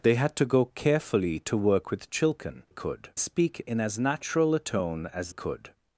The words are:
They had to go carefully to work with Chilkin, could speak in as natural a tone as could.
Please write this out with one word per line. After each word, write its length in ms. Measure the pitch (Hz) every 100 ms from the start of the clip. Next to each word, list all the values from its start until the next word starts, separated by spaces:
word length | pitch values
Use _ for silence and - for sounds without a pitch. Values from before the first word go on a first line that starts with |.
They 120 | 117
had 200 | 120 147 -
to 80 |
go 200 | 131 131
carefully 720 | 123 - 147 151 - 110 90 80
to 140 | -
work 360 | 110 101 98 -
with 180 | 101 -
Chilkin, 540 | - 160 151 - 67 _
could 420 | - 76 65 - -
speak 400 | - - 170 - -
in 120 | 113
as 200 | 107 107
natural 560 | 131 151 - 160 160
a 40 | 156
tone 460 | - 107 87 80 82
as 200 | 90 85
could. 420 | - 80 64 - _ _